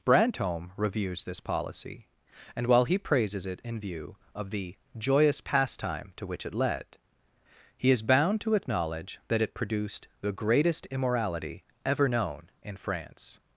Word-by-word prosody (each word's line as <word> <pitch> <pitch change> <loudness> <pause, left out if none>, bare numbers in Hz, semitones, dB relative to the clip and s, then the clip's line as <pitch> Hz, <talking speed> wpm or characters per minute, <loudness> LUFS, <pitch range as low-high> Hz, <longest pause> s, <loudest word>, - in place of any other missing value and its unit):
Brantome 90 - +3
reviews 100 -3 +1
this 90 0 -3
policy, - - -3 0.5
and 120 0 -2
while 125 0 +7
he 180 - +2
praises 110 - +1
it 95 -1 -6
in 115 -1 -6
view 85 -8 -8 0.2
of 105 -2 -7
the 95 -3 -5 0.2
"joyous 140 +5 +4
pastime" 135 -2 0
to - - -8
which - - -6
it - - -7
led, - - 0 0.9
he 130 - +3
is 125 -4 +6
bound 150 - +4
to 220 -1 0
acknowledge 85 - -2
that 115 -1 +2
it 110 - 0
produced 105 -3 -4
the 105 0 -1
greatest 145 - +3
immorality 125 -9 -2 0.2
ever 140 +1 +3
known 115 - -2
in 105 -2 -9
France. 95 -5 -7
110 Hz, 150 wpm, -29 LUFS, 95-135 Hz, 0.9 s, while